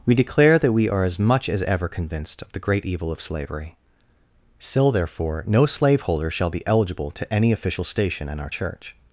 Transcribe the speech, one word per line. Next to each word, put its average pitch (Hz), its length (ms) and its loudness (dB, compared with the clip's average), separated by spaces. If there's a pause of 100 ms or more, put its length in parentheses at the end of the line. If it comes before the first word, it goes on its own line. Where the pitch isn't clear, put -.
We 120 100 6
declare 151 420 6
that 147 140 4
we 110 180 2
are 98 140 2
as 90 160 -2
much 117 300 2
as 95 140 -2
ever 92 240 0
convinced 80 540 -8
of - 100 -16
the - 80 -8
great 101 260 -2
evil 85 260 -4
of 80 100 -6
slavery; 76 540 -8 (840)
still 135 320 2
therefore, 80 560 -2
no 113 180 4
slaveholder 92 640 0
shall 87 180 -2
be 85 160 -6
eligible 90 460 0
to - 220 -8
any 110 180 2
official 95 320 -4
station 87 460 -4
in 73 100 -8
our 71 100 -10
church." - 480 -8 (180)